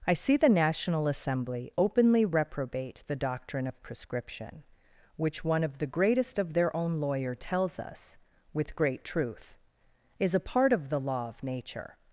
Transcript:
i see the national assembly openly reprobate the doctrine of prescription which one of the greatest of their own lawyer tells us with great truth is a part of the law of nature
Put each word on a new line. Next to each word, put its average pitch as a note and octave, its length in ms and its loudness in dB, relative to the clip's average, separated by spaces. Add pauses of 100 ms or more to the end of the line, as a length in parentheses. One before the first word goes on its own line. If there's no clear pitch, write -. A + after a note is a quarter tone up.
i F3+ 60 4
see C4+ 220 2
the D4 140 6
national D#3+ 580 2
assembly B2+ 680 -2
openly A#3 480 4
reprobate C#3 800 -2
the D3 80 -2
doctrine C3 520 -4
of - 180 -8
prescription - 800 -10 (540)
which D#3 260 -2
one D#3+ 200 2
of C#3 160 -4
the D3+ 80 0
greatest G#3 520 2
of E3+ 140 -2
their E3+ 220 2
own E3+ 260 0
lawyer C3+ 340 -2
tells F#3 460 -2
us - 360 -14 (360)
with D3+ 240 -4
great C3+ 260 0
truth - 540 -4 (600)
is F3+ 160 0
a F#3 60 2
part B3+ 320 2
of D#3 180 0
the C#3+ 120 0
law C3 260 -2
of - 160 -12
nature - 560 -8 (140)